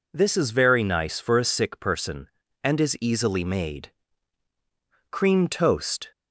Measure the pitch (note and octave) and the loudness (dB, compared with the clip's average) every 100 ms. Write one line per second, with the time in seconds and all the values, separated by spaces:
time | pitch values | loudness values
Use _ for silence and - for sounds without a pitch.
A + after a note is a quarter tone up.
0 | _ D3+ G3+ G3 C3 A2+ B2+ B2 G2+ F2 | _ 0 0 2 0 4 4 4 2 0
1 | D#2+ - - A#2 A#2+ - A2 - G2+ E2+ | -2 -6 0 2 2 -2 -2 -2 -4 -4
2 | - C#2+ C#2 _ _ _ C3+ D3+ D3+ - | -6 -10 -14 _ _ _ -2 0 0 -2
3 | A#2 A2+ A2+ F#2+ F2 F#2+ D#2+ D2 - _ | -2 0 0 0 -2 -2 -4 -8 -14 _
4 | _ _ _ _ _ _ _ _ _ _ | _ _ _ _ _ _ _ _ _ _
5 | _ - G3 F#3+ F3 - D#3+ D#2+ - - | _ -2 2 2 2 2 2 2 -4 -10
6 | - _ _ | -10 _ _